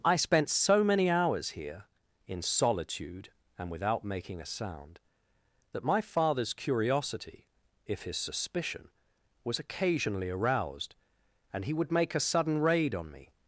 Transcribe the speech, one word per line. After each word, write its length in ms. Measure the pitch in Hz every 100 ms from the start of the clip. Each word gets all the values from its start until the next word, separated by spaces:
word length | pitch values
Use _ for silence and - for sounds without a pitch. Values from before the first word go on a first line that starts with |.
I 120 | 165
spent 340 | 180 - 160 147
so 340 | - - 208
many 260 | 208 196 180
hours 420 | 175 175 95 -
here, 360 | - 73 80 - _ _ _
in 160 | - 92
solitude 880 | - - 123 95 78 - 78 92 - _ _ -
and 120 | 87
without 360 | 82 101 113
making 340 | 101 95 - 90
a 60 |
sound, 540 | 76 - 104 78 73 90 _ _ _ _ _ _ _
that 100 | 101
my 160 | 120 202
Father's 540 | - - 160 131 113
curiosity, 960 | - - 120 110 139 139 - - - _ _ _ _
if 180 | - 101
his 140 | 90 90
suspicion, 720 | - - - 180 - - - _ _ _ _ _
was 160 | 120 117
occasionally 680 | - - 185 160 113 98 92
aroused, 680 | 92 117 131 80 69 - - _ _ _ _ _
and 140 | 98
he 80 | 95
would 180 | 156 156
make 240 | 170 170
a 40 | -
sudden 400 | - 170 156 156
raid 360 | 156 165 151
on 160 | 95 80
me. 180 | 69 - _